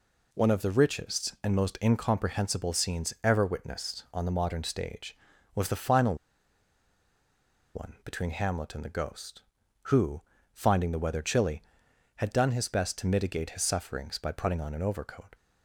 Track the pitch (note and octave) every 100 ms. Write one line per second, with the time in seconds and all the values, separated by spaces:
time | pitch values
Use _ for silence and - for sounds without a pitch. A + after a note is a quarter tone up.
0 | _ _ _ - A2 G2+ G2 G#2 C#3+ -
1 | - - - - G#2 G2 F#2+ - A2 A2+
2 | - G#2+ F#2 - G2 F#2+ F2 E2+ - E2+
3 | D#2+ - A2 G#2+ G2 E2+ - - - -
4 | - F2+ F2 F2 F2 E2+ D#2+ - E2+ -
5 | - - _ _ _ - G2 - - B2+
6 | A#2+ D#2+ _ _ _ _ _ _ _ _
7 | _ _ _ _ _ _ _ - D2 -
8 | - - F2 E2 G2+ F2 D2+ E2 D#2 -
9 | D2+ - - - _ _ _ _ - C3+
10 | D#2+ D2 _ _ _ - A2 G2 F2 E2
11 | E2 D#2+ - B2+ F#2 D2+ _ _ _ _
12 | _ - G#2+ B2+ C3 B2 - G2 F2+ -
13 | F#2 G2 F#2+ D#2+ D#2+ - - F#2 - C2+
14 | C#2+ - D2+ - G2 F2 D2+ D2+ G2 G2
15 | - - - - _ _